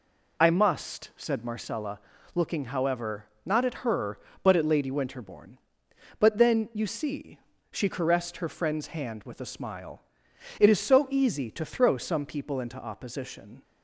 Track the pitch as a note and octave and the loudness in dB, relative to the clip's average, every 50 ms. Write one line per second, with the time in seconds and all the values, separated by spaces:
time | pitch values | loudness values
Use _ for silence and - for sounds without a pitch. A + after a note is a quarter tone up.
0 | _ _ _ _ _ _ _ _ E3 E3+ E3 F#3 G#3+ F#3+ D3 - - - - - | _ _ _ _ _ _ _ _ 4 6 6 6 4 4 2 -2 -8 -12 -12 -12
1 | - - _ - - - C#3+ A#2+ A2+ A#2+ A#2 A2 - - C3 A2+ G#2+ G#2 G#2 - | -14 -18 _ -12 -4 -4 -4 -4 -4 -6 -8 -8 -6 -6 -6 -4 -4 -6 -8 -10
2 | _ _ _ _ - - _ E3+ E3+ - F3 D3+ C3+ A#2 C#3 C3+ C3 C3+ C3 A#2 | _ _ _ _ -20 -6 _ -2 -2 0 -2 -4 -4 -4 -2 -2 0 0 -2 -2
3 | A#2+ A2 G#2+ G#2 - _ _ _ _ E3+ G3 A#3 B3 B3 B3 - - B3 G3 C3+ | -4 -4 -6 -6 -10 _ _ _ _ 0 0 0 0 0 -4 -2 -2 -2 0 0
4 | G#2+ G2+ G#2 - - - - - _ F#3+ F#3 F3 D#3 D#3 D#3 D3 C3+ C3+ C3+ C#3+ | -2 -4 -6 -8 -14 -20 -20 2 _ 4 4 4 4 2 2 2 0 -2 -2 -4
5 | C3+ B2 - C3 G#2+ - F2+ D2+ - G2 B2+ _ _ _ _ _ _ _ _ _ | -4 -4 -6 -12 -12 -12 -14 -16 -16 -18 -20 _ _ _ _ _ _ _ _ _
6 | - - - _ G#3 A3 A3 G#3 A#3 A#3+ A#3 A3+ A3 - - G#3 A3 - - - | -20 -20 -2 _ 4 4 6 6 4 4 4 2 0 -4 -4 -4 -4 -4 -4 -4
7 | - C#4+ F#3 A#2 - - D#3 _ _ _ _ _ _ _ - - - F#3+ - - | -4 -4 -4 -6 -10 -14 -20 _ _ _ _ _ _ _ -4 -2 -2 -2 0 0
8 | E3+ D#3+ E3+ F3 - - - - F3 D3+ - - F3 D#3 D3+ D#3 C#3+ - - E3 | 2 2 2 2 0 -6 -8 -6 -8 -8 -4 -2 -2 -2 -2 -2 -6 -8 -8 -6
9 | C#3 A#2 A2+ G#2+ - B2+ A2+ - C3 - - - C3+ A2 G2 F2+ F#2 E2 C#2+ - | -6 -6 -8 -8 -10 -14 -10 -10 -10 -10 -8 -8 -8 -8 -8 -10 -12 -12 -14 -16
10 | _ _ _ _ _ _ _ _ - - - - G#3+ G#3+ G#3+ - - - C4+ C4 | _ _ _ _ _ _ _ _ -20 -18 4 6 8 8 8 4 4 6 6 6
11 | C#4 - C4 C4+ C4+ B3 C#3+ C#3+ C3 A2 - - D#3+ - - - B3+ A3 C#3 B2 | 6 4 0 2 2 2 2 0 -6 -6 -4 -6 -8 -6 2 4 4 4 4 0
12 | - - F3+ D3 C#3+ - - D3 - - C#3 C3 B2 A#2+ - - - A2+ G2+ _ | -2 -2 -2 -2 -2 -4 -6 -8 -4 -4 -4 -4 -4 -6 -8 -8 -8 -8 -10 _
13 | - A#2+ - C#3 B2+ - - B2 A2+ G#2 A2+ C3+ _ _ _ _ | -10 -8 -8 -8 -8 -8 -12 -14 -16 -18 -18 -20 _ _ _ _